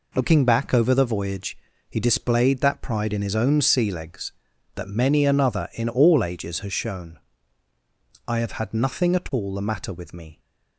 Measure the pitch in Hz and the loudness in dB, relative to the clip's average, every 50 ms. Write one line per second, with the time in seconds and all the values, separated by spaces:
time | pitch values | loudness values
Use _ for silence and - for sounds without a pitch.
0 | _ _ _ 131 123 - 165 151 131 123 117 127 131 - - 123 113 120 131 127 | _ _ _ -2 4 4 6 6 6 4 4 2 2 2 2 2 4 4 4 2
1 | 135 117 117 101 101 98 98 92 - - - - _ _ _ _ _ _ - 113 | 2 2 0 -2 -2 -2 -4 -6 -8 -10 -12 -14 _ _ _ _ _ _ -4 -2
2 | 101 120 - - _ - 120 120 123 131 139 127 - 139 139 - - - 117 107 | 0 0 -2 0 _ 0 2 2 2 2 2 2 0 -2 -2 -2 -4 -4 -2 -2
3 | 107 107 104 101 101 98 98 110 117 135 147 151 139 - - 127 113 104 92 82 | -2 -2 -2 -2 -2 -2 0 0 2 2 2 2 2 2 0 0 0 0 -2 -6
4 | 80 80 - - - - _ _ _ _ _ _ _ _ _ - 98 101 101 110 | -8 -12 -12 -14 -14 -14 _ _ _ _ _ _ _ _ _ -8 -8 -4 -2 0
5 | 123 139 147 147 143 139 139 139 139 123 101 98 87 - - - 117 117 120 123 | 2 2 2 4 4 4 2 2 2 0 0 -2 -6 -6 -6 -4 -4 -2 4 4
6 | 143 175 170 127 95 87 90 87 - 90 82 - - 101 - - - 113 98 92 | 6 6 6 4 2 0 -4 -6 -8 -8 -6 -6 -6 -6 -6 -6 -6 -6 -6 -6
7 | 87 82 82 - _ _ _ _ _ _ _ _ _ _ _ _ _ _ _ _ | -10 -12 -14 -18 _ _ _ _ _ _ _ _ _ _ _ _ _ _ _ _
8 | _ _ _ _ _ - 120 117 117 110 - - 113 101 - 110 123 131 - - | _ _ _ _ _ -4 -2 -2 -2 -4 -4 -6 -6 -2 0 -2 -2 -2 0 0
9 | 180 175 180 180 - - - 120 98 101 98 98 98 107 110 - - - 92 85 | 0 2 2 0 -2 -2 -4 -4 -2 -2 -4 -4 -2 -2 -4 -4 -6 -8 -8 -8
10 | 85 - - 87 82 78 76 _ _ _ _ _ _ _ _ | -10 -10 -10 -14 -14 -14 -18 _ _ _ _ _ _ _ _